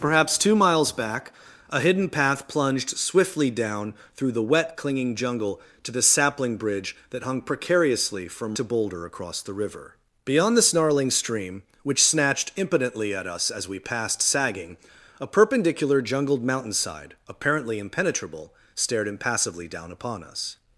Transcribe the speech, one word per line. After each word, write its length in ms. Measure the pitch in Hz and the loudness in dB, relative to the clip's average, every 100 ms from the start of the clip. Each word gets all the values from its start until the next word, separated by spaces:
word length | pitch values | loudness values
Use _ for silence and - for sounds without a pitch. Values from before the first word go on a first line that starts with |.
Perhaps 380 | 147 160 160 - | 4 4 4 2
two 160 | 202 | 4
miles 360 | 214 190 160 147 | 6 6 4 2
back, 400 | - 110 117 - - - - - | -2 -4 -6 -8 -20 -20 -20 -6
a 100 | 143 | 2
hidden 300 | 156 190 190 | 2 2 0
path 380 | 151 139 139 - | 2 2 2 -2
plunged 500 | 151 135 131 - - | 0 2 0 -2 -4
swiftly 540 | - 185 185 151 139 | 0 2 2 2 0
down 420 | 113 110 104 104 - - - | 0 -2 -2 -6 -10 -20 -4
through 140 | 135 | -2
the 100 | 113 | 0
wet, 340 | 110 160 160 | 2 2 2
clinging 400 | - 143 135 127 | -6 -4 -2 -2
jungle 460 | 107 123 120 104 95 - _ | -2 -4 -2 -4 -4 -12 _
to 80 | - | -8
the 100 | 120 | 0
sapling 560 | - - 143 139 123 107 | 4 4 2 0 -4 -2
bridge 380 | 107 98 92 - _ | -2 -2 -6 -12 _
that 120 | 127 | -8
hung 160 | 127 131 | -4 -6
precariously 880 | - 143 - 175 156 113 - 101 87 | -4 -6 2 4 4 2 0 -4 -8
from 300 | - 113 | -8 -6
to 100 | 107 | -4
boulder 400 | 110 117 104 87 | 0 0 0 -4
across 380 | 85 - 90 85 | -10 -10 -8 -8
the 120 | - | -8
river. 420 | 98 101 73 69 _ _ _ | -6 -6 -6 -18 _ _ _
Beyond 320 | - 143 202 233 | 0 2 4 4
the 60 | |
snarling 480 | - 170 156 143 131 | 4 4 4 4 2
stream, 540 | - - 110 92 95 _ _ | 0 -2 -4 -6 -10 _ _
which 220 | 143 131 | -2 2
snatched 480 | - 156 143 135 - - | 4 4 2 2 -4 -4
impotently 580 | 190 160 123 110 104 | 0 0 0 -2 -4
at 120 | 98 92 | -4 -6
us 240 | 87 - | -4 -4
as 180 | 110 90 | -4 -8
we 120 | 95 | -8
passed, 420 | - 120 107 - | -6 -4 -4 -2
sagging, 540 | - 139 131 95 85 87 - - - - | 0 0 0 -4 -12 -16 -20 -20 -20 -14
a 60 | 135 | -2
perpendicular 720 | 196 220 262 170 143 143 139 | 4 4 4 2 0 2 2
jungled 440 | 113 135 139 139 | 2 0 2 0
mountainside, 720 | 123 131 117 98 - 78 71 - - | 0 -2 -2 -4 -4 -8 -16 -20 -20
apparently 500 | - 143 151 117 107 | -6 -2 -2 -2 -6
impenetrable, 720 | 101 - 180 123 92 78 78 _ _ - | -4 -2 -2 -2 -8 -12 -14 _ _ -6
stared 320 | - 113 104 | -2 0 -2
impassively 600 | 101 123 113 110 87 85 | -4 -2 -2 -2 -4 -10
down 240 | 87 82 | -12 -12
upon 340 | 87 123 104 78 | -10 -8 -8 -12
us. 320 | - - - _ | -10 -10 -12 _